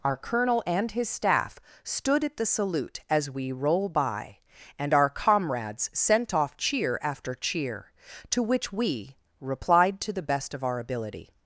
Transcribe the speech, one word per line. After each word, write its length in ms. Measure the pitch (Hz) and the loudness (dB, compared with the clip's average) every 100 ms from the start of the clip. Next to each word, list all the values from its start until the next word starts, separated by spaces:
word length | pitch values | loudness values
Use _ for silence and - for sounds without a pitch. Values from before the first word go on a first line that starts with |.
Our 140 | 139 135 | -2 -4
Colonel 460 | - 233 247 233 | -2 0 2 0
and 260 | - 175 226 | 0 -2 0
his 180 | 233 233 | -4 -4
staff 500 | - 202 143 - - - - | -2 2 2 0 -12 -20 -20
stood 400 | - - 262 285 | -10 -4 2 2
at 140 | 294 - | 0 -4
the 80 | |
salute 560 | 226 - 196 165 117 - - | -4 -2 0 -2 -4 -10 0
as 200 | 156 143 | 0 0
we 220 | 131 131 | -6 -4
roll 380 | 131 143 175 196 | -2 2 2 2
by, 500 | 156 131 107 - - _ - - - | 0 0 -4 -8 -16 _ -20 -20 -6
and 140 | 143 | 4
our 160 | 147 143 | 6 6
comrades 840 | - - 208 165 123 110 107 - | 4 4 4 2 -2 -4 -6 -6
sent 420 | - - 214 240 | -4 2 2 4
off 220 | 165 147 | 0 0
cheer 440 | - - 277 151 120 | -2 -4 0 0 0
after 320 | 151 139 - | -2 -4 -8
cheer, 580 | 127 - 175 135 101 - _ - - - | -6 -4 -4 -4 -6 -12 _ -20 -20 -4
to 140 | - | -2
which 280 | 220 208 - | 2 0 -2
we 460 | 196 233 123 104 - _ _ | -2 -2 -2 -8 -18 _ _
replied 580 | 135 131 - 175 185 196 | -6 -6 4 6 6 2
to 120 | - | -6
the 80 | 190 | -6
best 320 | 147 139 - | -4 -4 -4
of 100 | 135 | -6
our 160 | 131 123 | -4 -4
ability. 500 | 120 123 107 101 - _ | -4 -6 -6 -10 -16 _